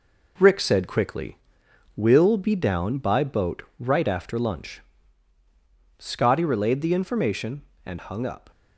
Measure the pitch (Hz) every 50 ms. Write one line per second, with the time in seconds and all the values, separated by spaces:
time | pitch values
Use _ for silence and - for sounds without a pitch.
0 | _ _ _ _ _ _ _ - 185 196 190 - - - 110 95 90 - - 113
1 | 101 - - - 71 53 - _ _ _ _ _ _ _ _ _ _ _ _ -
2 | 104 113 123 151 175 202 233 196 185 214 214 185 156 107 92 87 87 101 135 143
3 | 131 98 104 127 151 135 - 110 92 87 - - - _ _ - 123 123 139 170
4 | 156 104 92 85 - - - 117 120 113 90 76 - - - - _ _ _ _
5 | _ _ _ _ _ _ _ _ _ _ _ _ _ _ _ _ _ _ _ _
6 | - - - - 135 120 131 156 175 156 127 101 101 113 127 139 151 165 175 185
7 | 190 - 254 226 160 110 95 - - 110 135 147 - _ _ _ _ - 90 85
8 | - - 95 107 127 113 - - _ - _ _ _ _ _